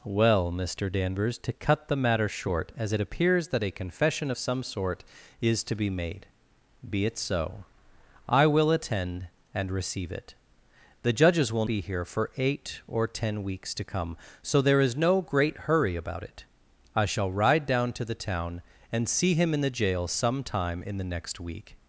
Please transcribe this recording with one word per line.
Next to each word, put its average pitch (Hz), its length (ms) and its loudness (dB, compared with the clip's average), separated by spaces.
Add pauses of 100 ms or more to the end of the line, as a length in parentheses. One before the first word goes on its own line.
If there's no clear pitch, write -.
"Well, 101 480 4
Mister 90 380 -2
Danvers, 95 500 0
to - 140 -4
cut - 340 0
the 143 80 0
matter 117 320 2
short, 87 480 -2
as 110 160 -4
it 107 100 0
appears 175 480 0
that 113 140 0
a 98 80 -2
confession 143 600 -2
of 123 100 -2
some 127 240 -2
sort 92 400 -4 (380)
is 113 240 2
to 117 100 -4
be 104 160 0
made, 87 360 -6 (640)
be 98 160 0
it - 140 -2
so. 92 460 -2 (640)
I 139 180 6
will 156 240 4
attend 92 560 -2 (260)
and 95 200 -2
receive 92 400 -4
it. - 240 -12 (680)
The 120 100 2
judges 147 400 4
will 113 160 0
be 107 140 -2
here 90 220 -4
for - 320 -4
eight 135 520 -4
or 113 180 0
ten 107 380 -4
weeks 95 320 -6
to 101 80 -6
come, 85 340 -6 (240)
so - 180 2
there 139 200 6
is 127 160 2
no 180 260 2
great 151 360 0
hurry 131 380 0
about 85 280 -6
it. - 220 -16 (500)
I 107 100 4
shall 98 260 0
ride 131 360 2
down 123 260 2
to 123 100 -6
the 113 120 -4
town, 87 460 -4 (300)
and 113 160 0
see 180 280 2
him 165 180 2
in 147 60 0
the 139 100 0
jail 92 380 0
some 127 340 -2
time 87 400 -4
in 104 160 -6
the 95 60 -4
next 87 360 -6
week." 87 360 -10 (120)